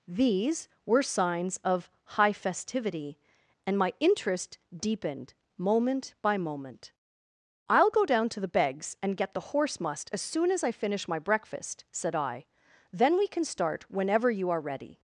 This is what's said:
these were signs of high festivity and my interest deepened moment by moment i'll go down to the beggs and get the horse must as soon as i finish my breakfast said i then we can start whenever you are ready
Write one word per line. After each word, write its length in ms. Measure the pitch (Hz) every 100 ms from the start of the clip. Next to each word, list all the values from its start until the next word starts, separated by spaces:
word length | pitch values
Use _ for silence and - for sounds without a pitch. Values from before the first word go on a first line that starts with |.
| -
these 600 | 180 262 190 240 330 - _
were 180 | - 247
signs 540 | 269 - 175 170 185 -
of 260 | 190 185 - _
high 300 | _ - 208
festivity 840 | 202 190 175 - 262 214 165 147 - _ _ _ _
and 120 | - 196
my 160 | 185 -
interest 580 | 320 403 214 185 - - _
deepened 580 | 165 214 220 165 135 127 _ _ -
moment 580 | 180 226 247 269 - _
by 160 | 208 202
moment 540 | 165 143 135 113 - _ _ _ _ _ _ _ -
i'll 200 | 226 403
go 160 | 427
down 240 | 381 233 226
to 100 | -
the 80 | 190
beggs 500 | 196 147 143 - -
and 140 | 196
get 180 | 190 190
the 180 | 185 -
horse 280 | 285 294 -
must 300 | 165 147 -
as 100 | 208
soon 300 | - 320 349
as 120 | 370
i 80 | 262
finish 360 | - 208 202 -
my 120 | 160
breakfast 680 | 156 214 - - - - _
said 240 | - 175
i 300 | 160 139 123 - _ _ _ _
then 260 | 175 254 359
we 100 | 403
can 160 | 349
start 460 | 311 - 165 - -
whenever 400 | 196 196 214 247
you 180 | 208 180
are 100 | 170
ready 400 | 143 135 127 - _ _